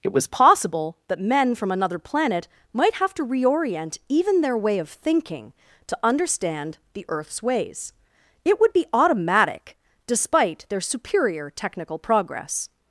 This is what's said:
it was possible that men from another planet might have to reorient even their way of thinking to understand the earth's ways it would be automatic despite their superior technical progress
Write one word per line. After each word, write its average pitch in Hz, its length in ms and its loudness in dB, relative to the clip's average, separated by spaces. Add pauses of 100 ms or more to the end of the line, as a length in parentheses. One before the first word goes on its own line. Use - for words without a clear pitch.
it 202 80 -2
was - 160 0
possible 165 680 2 (100)
that 185 120 -4
men 247 360 0
from 202 160 -4
another 185 280 -2
planet 226 480 -2 (260)
might 311 220 2
have 381 200 -2
to 311 100 -4
reorient 254 760 -2 (100)
even 359 320 2
their 262 160 0
way 208 220 0
of 156 100 -6
thinking 214 640 -4 (340)
to - 140 -6
understand 175 800 -2 (140)
the 202 140 -12
earth's - 360 -8
ways 226 500 -4 (500)
it 403 160 2
would 440 140 4
be 339 200 2
automatic 214 840 2 (300)
despite 233 600 0
their 196 120 -4
superior 185 680 -2
technical 165 480 -8
progress - 680 -2 (220)